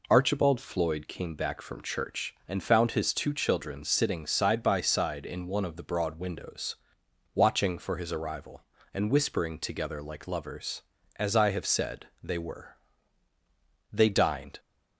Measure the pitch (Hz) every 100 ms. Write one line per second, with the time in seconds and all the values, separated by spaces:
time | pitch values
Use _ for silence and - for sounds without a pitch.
0 | - 117 139 143 139 127 - 98 85 78
1 | - - 87 78 76 73 - - - -
2 | - - - _ - 95 - 113 117 113
3 | 92 - 147 143 - 90 80 69 - -
4 | 110 87 78 - 98 113 113 95 - -
5 | 80 73 69 90 90 101 92 78 69 87
6 | 82 80 92 82 - - - - _ _
7 | _ _ _ - 107 - 98 87 - 87
8 | 85 80 80 78 82 98 _ _ _ 98
9 | 104 143 - - 82 78 - 82 78 73
10 | 76 76 - 87 73 67 - - _ _
11 | _ - 104 110 107 95 - - - -
12 | - _ - 85 82 - - - _ _
13 | _ _ _ _ _ _ _ _ _ 107
14 | 110 98 82 73 73 - _ _ _